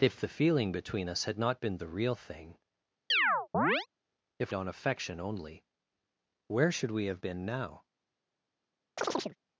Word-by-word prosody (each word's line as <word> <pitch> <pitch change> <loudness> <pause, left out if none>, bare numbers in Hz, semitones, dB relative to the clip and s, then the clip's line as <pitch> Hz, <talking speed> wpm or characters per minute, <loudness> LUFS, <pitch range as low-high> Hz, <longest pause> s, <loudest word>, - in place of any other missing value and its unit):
If 130 - +5
the - - -1
feeling 145 - +3
between 90 +2 -3
us 90 0 0
had 110 -1 -3
not 125 +3 +1
been 105 -6 -2
the 85 -1 -8
real 110 +9 0
thing, 85 -4 -15 1.8
if - - -2
on 95 -1 -2
affection 90 0 -3
only, 90 -5 -8 0.8
where 145 +11 +4
should 130 -8 -1
we 110 -2 -1
have 95 -2 -5
been 90 0 -5
now? 125 +3 -5
100 Hz, 130 wpm, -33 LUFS, 90-120 Hz, 1.8 s, If